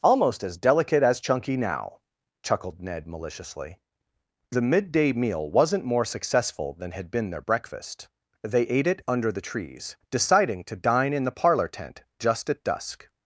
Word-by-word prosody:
"Almost 255 Hz, -, +5 dB
as 90 Hz, -3 st, -6 dB
delicate 150 Hz, -, +4 dB
as 125 Hz, 0 st, +5 dB
Chunky 130 Hz, +1 st, -1 dB
now," 120 Hz, -6 st, -4 dB, 0.4 s
chuckled 85 Hz, -, -3 dB
Ned 85 Hz, -4 st, -8 dB
maliciously. 85 Hz, 0 st, -11 dB, 0.7 s
The 125 Hz, -, 0 dB
midday 155 Hz, -, +3 dB
meal 105 Hz, -11 st, -2 dB
wasn't 190 Hz, -, +3 dB
more 120 Hz, -1 st, +1 dB
successful 70 Hz, -8 st, -1 dB
than 90 Hz, 0 st, -11 dB
had 95 Hz, -2 st, -11 dB
been 115 Hz, -4 st, -2 dB
their 85 Hz, -, -8 dB
breakfast. -, -, -4 dB, 0.3 s
They 120 Hz, +2 st, +1 dB
ate 130 Hz, +6 st, +1 dB
it 185 Hz, +2 st, 0 dB
under 120 Hz, -3 st, 0 dB
the 100 Hz, -, -7 dB
trees, -, -, -9 dB
deciding 90 Hz, -, +3 dB
to -, -, -9 dB
dine 125 Hz, +8 st, +2 dB
in 140 Hz, -2 st, 0 dB
the 125 Hz, -, -1 dB
parlor 170 Hz, +4 st, +3 dB
tent -, -, -14 dB, 0.2 s
just -, -, 0 dB
at -, -, -2 dB
dusk. -, -, -5 dB
120 Hz, 165 wpm, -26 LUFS, 95-140 Hz, 0.7 s, Almost